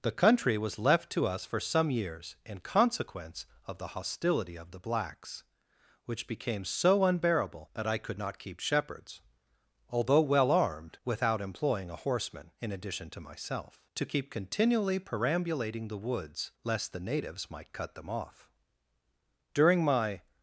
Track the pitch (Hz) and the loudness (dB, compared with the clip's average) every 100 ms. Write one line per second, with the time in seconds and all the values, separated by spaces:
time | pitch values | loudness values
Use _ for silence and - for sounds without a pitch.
0 | 117 - 196 240 131 107 107 - 117 165 | -2 4 6 6 8 8 8 2 6 6
1 | - 170 113 92 - 110 - 160 160 123 | 4 0 0 0 -4 -4 2 2 2 0
2 | 92 80 - - - 92 - 190 240 - | -2 -6 -14 -18 -12 -12 0 4 4 2
3 | - 92 82 - - - - 95 87 98 | -6 -8 -10 -14 -16 -14 -10 -8 -8 -6
4 | - - 170 147 85 85 85 90 113 113 | -8 -2 0 0 -2 -8 -12 -12 -4 -2
5 | 90 - - - _ _ _ _ _ _ | -2 -10 -14 -16 _ _ _ _ _ _
6 | - 113 - 117 - 104 98 - 175 202 | -8 -8 -6 -6 -4 -4 -4 2 4 4
7 | 190 180 170 165 95 78 80 - 110 110 | 4 2 2 2 0 -6 -10 -4 -2 -2
8 | - 98 101 - 101 87 - 147 147 - | -4 -4 -6 -6 -12 -8 0 0 0 -14
9 | - - _ _ _ _ _ _ _ 120 | -14 -20 _ _ _ _ _ _ _ -2
10 | 117 147 147 143 131 175 117 78 82 - | 4 4 6 4 6 4 2 -2 -12 -8
11 | - 110 117 110 98 - 147 104 90 82 | -4 0 0 0 -4 -2 0 0 -4 -6
12 | 143 123 - 76 76 _ 113 98 98 - | -4 -2 -4 -10 -18 _ -8 -6 -6 -8
13 | 95 - 78 76 - 123 - _ _ - | -10 -12 -14 -14 -8 -8 -8 _ _ -8
14 | 139 147 131 110 98 - 233 233 196 190 | -4 -4 -4 -8 -6 0 2 2 0 -2
15 | 190 107 120 175 170 156 110 110 110 104 | -4 -2 0 0 -2 -4 -4 -4 -6 -6
16 | 113 117 78 76 - _ 120 110 - 90 | -4 -4 -4 -10 -12 _ -2 -2 -4 -6
17 | 92 147 82 85 - 78 - - 82 - | -4 -4 -4 -10 -12 -12 -12 -10 -8 -8
18 | 82 110 - - _ _ _ _ _ _ | -8 -8 -8 -14 _ _ _ _ _ _
19 | _ _ _ _ _ - 160 180 156 131 | _ _ _ _ _ 4 4 6 2 2
20 | 110 95 _ _ | 0 -4 _ _